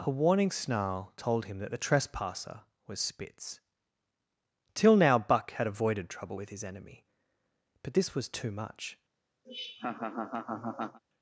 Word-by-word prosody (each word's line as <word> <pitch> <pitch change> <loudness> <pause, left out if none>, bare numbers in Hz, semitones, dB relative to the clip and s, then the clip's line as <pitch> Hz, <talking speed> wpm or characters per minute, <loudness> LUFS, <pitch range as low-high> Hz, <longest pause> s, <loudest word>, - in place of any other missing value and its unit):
A - - -1
warning 175 +8 +4
snarl 95 - -3
told 115 -2 -1
him 100 -1 -10
that 105 - -7
the 120 - -5
trespasser 145 0 -1 0.3
was - - -8
Spitz. - - -5 1.1
Till 220 +2 +9
now 145 - +8
Buck 110 +2 +2
had 120 - -1
avoided 105 -3 -1
trouble 95 - -9
with 100 +1 -11
his 100 +1 -9
enemy, 95 -1 -14 0.8
but - - -10
this 190 -1 +3
was 130 -6 -3
too 120 -5 -5
much. 110 +1 -9
115 Hz, 130 wpm, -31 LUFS, 100-140 Hz, 1.1 s, Till